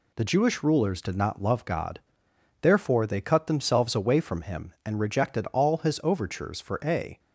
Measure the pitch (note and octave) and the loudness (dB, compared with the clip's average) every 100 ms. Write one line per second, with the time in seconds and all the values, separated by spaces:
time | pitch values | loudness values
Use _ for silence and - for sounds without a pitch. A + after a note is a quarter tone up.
0 | _ - A2 F#3 A#3+ - D3+ D#3 G2+ F#2 | _ -4 0 2 2 2 2 4 2 -2
1 | - F#2 G2+ - G2+ A#2+ - E2 E2 E2 | -4 -2 -2 0 0 0 -2 -6 -6 -10
2 | _ _ _ _ _ _ D#3 G3+ - A#2+ | _ _ _ _ _ _ 4 4 4 0
3 | G#2+ G2 - D#3+ D#3+ D#3 - A#2+ A#2+ A#2 | 2 -2 2 2 2 -2 2 2 2 0
4 | G2 D3 - F2 - D#2+ E2+ _ - G#2+ | 2 2 0 -8 -6 -8 -10 _ -6 -2
5 | G#2+ C3 - A#2 F#2+ - D3 D#3+ D#3+ D3 | -2 0 -2 -2 -4 0 0 0 -2 -2
6 | D#3 F3 F#2 - - - - G2 D3+ D#3+ | -2 -2 -4 -6 -8 -10 -6 -4 -2 -4
7 | - - _ | -4 -12 _